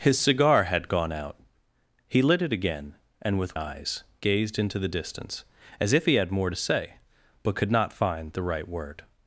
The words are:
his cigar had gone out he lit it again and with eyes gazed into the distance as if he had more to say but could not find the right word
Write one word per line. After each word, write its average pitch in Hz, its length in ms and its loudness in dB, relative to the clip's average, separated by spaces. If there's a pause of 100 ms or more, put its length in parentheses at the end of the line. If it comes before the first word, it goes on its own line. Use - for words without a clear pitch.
his 135 160 4
cigar 139 460 4
had 87 240 -2
gone 82 240 0
out 76 260 -6 (680)
he 127 160 4
lit 170 180 4
it 160 100 -2
again 80 440 -4 (260)
and 101 160 0
with 92 220 -2
eyes - 520 -8 (160)
gazed 104 360 0
into 104 220 -2
the 92 160 -4
distance - 480 -8 (380)
as 104 120 2
if 165 120 2
he 156 100 4
had 92 160 2
more 95 180 0
to 87 60 -2
say - 380 -4 (500)
but 104 140 -2
could 101 140 0
not 113 200 2
find 80 400 -2
the 92 120 -4
right 82 260 -4
word 78 340 -8 (240)